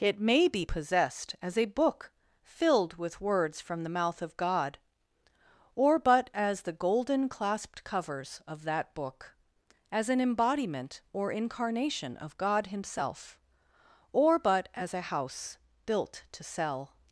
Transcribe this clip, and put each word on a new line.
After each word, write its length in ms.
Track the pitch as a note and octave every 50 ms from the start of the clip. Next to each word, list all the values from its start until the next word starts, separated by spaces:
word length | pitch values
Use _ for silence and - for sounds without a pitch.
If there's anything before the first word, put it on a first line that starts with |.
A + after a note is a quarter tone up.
It 180 | G#3 G3+ G3 G3+
may 280 | G#3 A3+ A#3+ D4+ E4
be 180 | E4+ - G3 E3
possessed 720 | - - E3+ D3 - F#3 F3+ D#3 C3 - - - - - _
as 160 | - F3+ F3
a 80 | A3+ A#3
book 480 | G#3 - - D#4+ D4 - _ - - _ _ _ _ _ _
filled 520 | _ - - - E4 E4 D4 A3 F3+ E3 E3+
with 240 | E3+ E3+ E3+ - -
words 400 | F#3+ G3+ G3+ F#3 E3 D3+ D3+ -
from 240 | - - E3+ E3+ E3
the 60 | D#3+
mouth 320 | E3+ F3 F3 E3+ E3 -
of 160 | F3 D#3+ _
God, 400 | - F3+ F3+ F#3 F3 C#3+ C#3 - - _ _ _ _ _ _ _ _ _ _ _ _ _ _ _ _ _ _ _
or 240 | - C4 C#4+ D#4 E4
but 300 | - B3+ B3 B3+ B3 - -
as 280 | G#3 G#3 G3+ G3+ F#3+
the 100 | - F3+
golden 560 | D#3+ - F3+ F3+ G3+ A#3+ B3 B3 C#4 C4+ C4+
clasped 560 | C4 - - G#3+ G3+ G#3+ G#3+ - - _ - _
covers 580 | - G#3+ F#3 D#3+ - C#3+ C3+ C3+ - - - _
of 160 | - D#3+ D3+ D#3
that 300 | D#3+ D#3 D#3+ - _ _
book; 420 | D#3 C#3+ C3 - _ - - _ _ _ _ _ _ _ _ _ _ _ _
as 160 | - A3 A3
an 140 | A3+ C4 B3+
embodiment 800 | B3+ B3 A#3+ A3 A#3 A#3+ C#4+ D4 C4 F#3 D3 C3 B2+ - - - _ _
or 200 | - G3 G3+ G3+
incarnation 840 | - G#3+ A3+ A#3 - - A#3+ A3+ A3+ A3+ C4+ D4+ - - - B2+ A#2+ -
of 200 | - D3+ - -
God 300 | F#3 G3+ G#3 G#3+ G#3+ F#3+
himself; 720 | G3+ G3+ F#3+ - - - C#3+ B2 - - - - - _ _ _ _ _ _ _ _ _ _ _ _ _ _ _
or 260 | - A#3+ D4 D#4+ E4 E4
but 300 | - G#3 F#3+ F#3+ F#3 - -
as 180 | - F#3 E3+ -
a 60 | F3+
house 560 | E3+ - F3 D3+ C3+ B2+ - - - - - _ _ _ _ _ _
built 380 | - A3 G3+ C3+ - - - - _
to 140 | - - -
sell. 500 | - - - D#3+ D3+ C#3 C3 C#3 - _ _ _ _